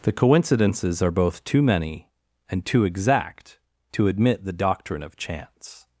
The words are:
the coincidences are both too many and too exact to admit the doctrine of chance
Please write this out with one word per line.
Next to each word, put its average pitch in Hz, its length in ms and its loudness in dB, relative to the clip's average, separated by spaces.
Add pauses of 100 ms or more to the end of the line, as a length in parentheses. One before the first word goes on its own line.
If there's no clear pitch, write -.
the 110 80 2
coincidences 110 920 2
are 87 80 2
both 87 320 0
too - 180 0
many 82 480 -2 (400)
and 92 160 -4
too 117 200 2
exact 95 720 -4 (320)
to 104 160 2
admit 101 380 0
the 95 80 -6
doctrine 92 500 -4
of 73 120 -16
chance - 680 -14 (160)